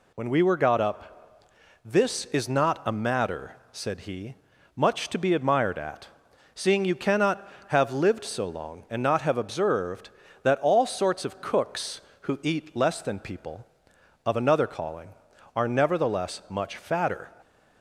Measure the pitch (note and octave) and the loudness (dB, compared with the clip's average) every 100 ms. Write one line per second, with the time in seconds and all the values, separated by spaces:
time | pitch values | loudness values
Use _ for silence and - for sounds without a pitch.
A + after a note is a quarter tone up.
0 | _ - A#2 C#3+ F#3 F3 C3+ A#2 G#2+ - | _ -10 0 2 4 4 4 4 2 -2
1 | - - - _ _ _ _ _ A2 C#3+ | -14 -20 -20 _ _ _ _ _ 0 2
2 | B3 - - C#3+ A#2+ C3+ D#3+ D#3 A2+ A2 | 2 -2 -2 -2 0 2 2 0 -2 -2
3 | A2+ B2+ G#2+ D#2+ C2+ - _ - A2 F2+ | 0 0 0 -2 -10 -18 _ -10 -8 -8
4 | G2+ F#2 G#2+ C3+ _ _ _ - F3 - | -8 -10 -12 -16 _ _ _ 0 0 0
5 | - G3 F#3 E3 C3 C#3 G#2+ E2 D2+ - | -6 -2 0 2 2 2 2 -2 -8 -12
6 | - _ _ _ _ - F#3 G3 F#3+ F3 | -20 _ _ _ _ -2 2 2 2 0
7 | - G3+ G3+ F#3 - - - D3 B2 C3 | 0 2 2 0 -8 -20 0 2 2 2
8 | F3+ A3 - - F#2+ D#2+ D#2 E2 - A#2 | 2 2 -4 -6 -6 -6 -10 -14 -8 -2
9 | C3 D#3 D3 A#2+ G#2 A#2+ G3+ A#2+ F2+ G2 | 2 2 2 -2 -2 -2 0 0 -2 -8
10 | - - - - C3 C#3 D3 G#3+ B3+ - | -14 -20 -20 -2 0 2 4 4 2 0
11 | G3 F3+ C3 - - F#3+ A#2+ - - - | 0 0 -6 -8 0 0 0 -6 -10 -12
12 | - _ - C3+ D3 D#3+ - A#2+ C#3 - | -18 _ -6 -2 -2 -2 -4 0 0 0
13 | - G2+ - F#2 D#2+ E2+ - _ _ _ | -8 -8 -10 -12 -12 -14 -18 _ _ _
14 | _ _ A#2 A#2 B2 D3+ A#2+ - D#2+ E2 | _ _ -2 2 2 2 2 -4 -8 -10
15 | F2+ - _ - - A2+ A#2+ B2 D3+ F3 | -16 -20 _ -20 -6 -2 0 2 2 2
16 | C3+ G2 F2+ - - G2 F#2+ - - E3+ | 0 0 -4 -8 -8 -6 -6 -10 -6 -2
17 | E3+ F#2 - - _ _ _ _ | -2 -4 -10 -20 _ _ _ _